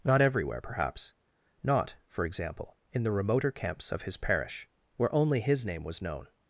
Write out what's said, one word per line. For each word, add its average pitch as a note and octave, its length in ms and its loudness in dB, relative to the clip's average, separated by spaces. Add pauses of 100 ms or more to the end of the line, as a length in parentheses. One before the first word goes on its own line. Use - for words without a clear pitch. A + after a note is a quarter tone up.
Not C3+ 180 6
everywhere, F2+ 400 2
perhaps: - 540 -4 (500)
not, C3 340 0 (120)
for - 160 -2
example, - 520 -6 (160)
in A#2+ 100 0
the A2 100 2
remoter A2 400 2
camps - 400 -6
of - 100 -4
his F#2 140 -6
parish, - 520 -2 (280)
where A#2+ 180 2
only D3+ 260 4
his C3 240 2
name E2+ 200 -6
was D#2+ 180 -6
known. D#2 260 -6 (220)